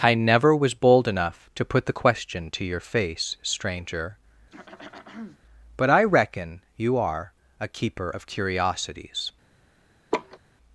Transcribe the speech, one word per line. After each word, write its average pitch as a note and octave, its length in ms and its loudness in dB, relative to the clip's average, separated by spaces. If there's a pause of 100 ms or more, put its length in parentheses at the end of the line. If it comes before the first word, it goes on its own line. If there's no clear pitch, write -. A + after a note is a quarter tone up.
I A#2+ 120 6
never A#2 400 6
was C#3+ 180 0
bold B2+ 340 6
enough F2+ 460 -4
to - 100 -6
put B2+ 220 0
the - 80 -4
question F#2 600 -2
to - 120 -10
your F2 160 -4
face, F2 640 -4
stranger, F2+ 760 -8 (1600)
but C3 140 0
I F3 140 6
reckon G#2 560 0 (160)
you A#2+ 220 0
are F2 360 -4 (260)
a G#2+ 80 -6
keeper F#2 440 -6
of - 160 -12
curiosities?" - 1040 -4 (1400)